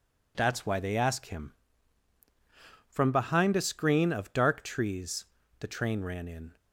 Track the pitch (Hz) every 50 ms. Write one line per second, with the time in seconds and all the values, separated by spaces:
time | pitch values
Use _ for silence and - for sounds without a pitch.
0 | _ _ _ _ _ _ _ - 117 120 123 - - 107 98 95 90 98 104 110
1 | 120 131 127 - - - 95 80 76 67 - _ _ _ _ _ _ _ _ _
2 | _ _ _ _ _ _ _ _ _ _ _ - - - - - _ _ _ -
3 | 139 135 131 135 123 - 160 170 185 196 196 190 - - - - - 156 147 156
4 | 170 175 151 104 98 - _ 131 123 143 156 - - - - - 120 104 95 92
5 | 90 87 - - - _ _ _ _ _ _ _ - - - - 123 113 110 104
6 | 95 90 90 87 87 87 82 82 82 80 - _ _ _